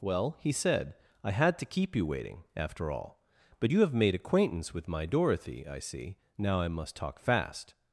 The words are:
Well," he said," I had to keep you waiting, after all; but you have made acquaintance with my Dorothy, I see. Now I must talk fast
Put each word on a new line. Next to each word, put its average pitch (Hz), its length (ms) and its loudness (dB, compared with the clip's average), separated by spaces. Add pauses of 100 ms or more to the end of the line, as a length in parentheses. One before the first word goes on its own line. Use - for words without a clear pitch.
Well," 98 360 0
he 147 120 0
said," 135 440 0 (280)
I - 60 -2
had 156 300 4
to 131 60 -4
keep 185 300 -2
you 92 120 4
waiting, 64 380 -6 (120)
after 80 320 -4
all; - 340 -6 (360)
but 117 120 2
you 185 120 4
have 165 120 4
made 107 220 4
acquaintance - 580 2
with 85 140 -6
my 80 180 -2
Dorothy, 82 640 0
I 69 140 -10
see. 69 380 -10 (180)
Now 98 240 2
I 85 80 0
must 80 260 -6
talk - 240 -6
fast - 560 -2 (180)